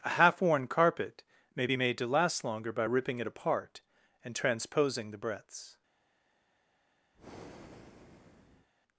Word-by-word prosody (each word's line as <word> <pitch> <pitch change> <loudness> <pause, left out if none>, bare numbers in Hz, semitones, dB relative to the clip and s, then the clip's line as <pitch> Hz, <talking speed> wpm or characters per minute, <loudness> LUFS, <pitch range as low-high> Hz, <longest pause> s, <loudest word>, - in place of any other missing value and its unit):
A - - -2
half 170 +3 +7
worn 150 -8 +3
carpet 165 +4 +2 0.3
may 125 - -1
be 130 +1 +1
made 125 -2 +1
to 125 - -2
last 155 +7 +2
longer 110 +1 -5
by 115 0 -2
ripping 125 +2 -1
it 110 - -4
apart, - - -4 0.4
and 120 -2 -11
transposing 120 -1 -1
the 105 - -13
breadths. - - -9
125 Hz, 120 wpm, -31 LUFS, 115-150 Hz, 0.4 s, half